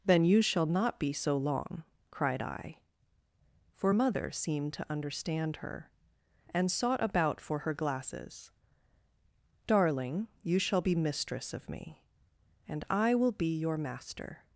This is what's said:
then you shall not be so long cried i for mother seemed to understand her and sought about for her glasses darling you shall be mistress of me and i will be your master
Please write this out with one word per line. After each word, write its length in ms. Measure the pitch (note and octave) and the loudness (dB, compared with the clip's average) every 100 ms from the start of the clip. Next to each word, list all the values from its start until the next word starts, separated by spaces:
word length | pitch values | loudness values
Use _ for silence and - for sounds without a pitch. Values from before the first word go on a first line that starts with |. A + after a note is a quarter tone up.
then 200 | G3 F3 | 6 6
you 160 | E3+ G#3+ | 8 6
shall 240 | G#3+ F3+ | 4 2
not 340 | D#3+ F3 A#3+ - | 2 2 0 -2
be 140 | C#3+ | -4
so 240 | C#3+ D#3 C#3+ | -2 0 0
long 460 | C#3 C3+ - E3 - _ _ | 0 -2 -4 -10 -12 _ _
cried 320 | - C#3+ B2+ | -4 -2 -2
i 380 | A2+ - - - _ _ _ _ _ _ _ _ _ | -4 -8 -10 -16 _ _ _ _ _ _ _ _ _
for 200 | _ G3 | _ 2
mother 400 | G#3 C4 E3+ D#2 | 4 2 0 -4
seemed 420 | - - D3+ D3 | -4 -2 0 -2
to 160 | - - | -6 -4
understand 680 | D3+ D3 - - D#3+ D#3+ D3+ | -4 -4 -6 -4 -2 -2 -4
her 340 | - - - _ _ _ _ _ - | -8 -10 -14 _ _ _ _ _ -6
and 200 | F3 F#3 | -2 0
sought 320 | - A#3+ C4 | 0 0 0
about 380 | G#3+ F#3 D#3+ - | 0 2 2 0
for 180 | - D3+ | -4 -4
her 140 | E3 | -2
glasses 800 | D3 D3+ C3 - - - - - _ _ _ _ _ _ _ _ _ _ _ - | -2 -2 -2 -6 -10 -12 -16 -20 _ _ _ _ _ _ _ _ _ _ _ 2
darling 600 | G#3+ E3+ C3+ B2+ E3 A3+ _ | 4 6 2 -2 -4 -6 _
you 160 | D#3+ F#3 | 0 0
shall 220 | - F#3+ | 2 2
be 140 | F3+ | 2
mistress 580 | E3+ D#3 - - A#2+ - | 2 2 -2 -6 -6 -6
of 160 | - - | -10 -8
me 360 | - - D3+ _ _ _ _ _ _ - | -10 -10 -18 _ _ _ _ _ _ -10
and 180 | D3+ - | -10 -2
i 260 | G3 A3+ | 0 2
will 160 | A#3+ B3 | 4 2
be 240 | G#3 E3 D#3+ | 2 -2 0
your 200 | D#3+ D#3 | -2 -2
master 680 | C#3+ B2 - - - - _ | -4 -6 -10 -10 -10 -12 _